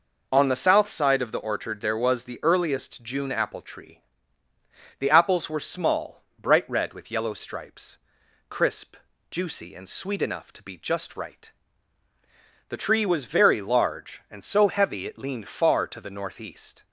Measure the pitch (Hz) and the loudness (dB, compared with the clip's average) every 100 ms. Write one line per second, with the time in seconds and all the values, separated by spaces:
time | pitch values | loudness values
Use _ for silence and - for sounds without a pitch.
0 | _ _ _ 135 139 127 185 202 208 - | _ _ _ 4 4 2 4 4 4 0
1 | 143 135 117 107 107 107 117 104 107 110 | 2 2 0 -4 -2 -4 -4 -4 -2 2
2 | 123 127 123 120 156 180 170 135 - - | 2 0 -2 -2 2 2 2 -4 -6 -16
3 | 117 135 139 113 107 90 - - 80 78 | -8 -6 -4 -2 -2 -4 -12 -16 -16 -20
4 | _ _ _ _ _ _ _ _ - _ | _ _ _ _ _ _ _ _ -20 _
5 | 135 156 175 180 - 156 - 180 165 95 | 6 6 6 0 0 -6 -6 -2 0 0
6 | 80 - _ _ 107 156 - 120 90 92 | -2 -14 _ _ 4 4 4 -2 -2 -6
7 | - 110 113 104 - 90 78 - - - | -4 -2 -2 -6 -8 -10 -10 -16 -16 -18
8 | _ _ _ _ _ - 160 - - - | _ _ _ _ _ 0 0 0 -16 -20
9 | _ _ _ - 180 - 87 87 95 - | _ _ _ -6 -4 -6 -12 -14 -10 -8
10 | 185 202 131 87 - - - 90 - 160 | -6 -2 -2 -4 -8 -18 -16 -12 -4 -4
11 | - - 82 _ - _ _ _ _ _ | -4 -8 -10 _ -20 _ _ _ _ _
12 | _ _ _ _ _ _ _ 120 - 220 | _ _ _ _ _ _ _ -8 0 0
13 | 208 165 120 175 202 117 98 123 92 78 | 2 0 0 4 4 4 2 2 2 -2
14 | - - _ 107 - 202 208 - 190 104 | -16 -20 _ -16 -2 4 4 4 0 0
15 | 95 - 131 123 98 - 165 127 90 - | -8 -8 -8 -6 -8 0 2 2 -2 -8
16 | 98 98 98 - 107 - - - _ | -10 -8 -8 -8 -14 -14 -20 -20 _